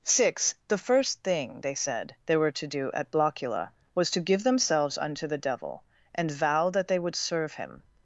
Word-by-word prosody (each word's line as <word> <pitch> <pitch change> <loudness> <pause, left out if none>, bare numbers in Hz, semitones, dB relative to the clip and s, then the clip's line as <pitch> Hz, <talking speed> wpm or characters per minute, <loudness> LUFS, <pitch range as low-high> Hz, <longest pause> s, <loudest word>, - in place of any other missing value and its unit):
Six, - - +4
The 210 - +1
First 255 +6 +2
Thing, 165 -10 -2
they 140 -1 -3
said, - - -3
they 160 - +3
were 155 -1 +3
to 155 - -5
do 140 -2 -4
at 145 -2 -5
Blockula, 155 -1 0 0.2
was 180 -2 +2
to 180 -3 -1
give 195 +1 +3
themselves 160 - +3
unto 150 +1 -4
the 150 -2 -4
Devil, - - -5 0.3
and 170 -2 -1
Vow 155 +4 +2
that 190 -1 0
they 185 - +2
would 175 -1 -3
serve 160 -3 -1
him. 65 0 -11
160 Hz, 195 wpm, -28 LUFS, 150-185 Hz, 0.3 s, Six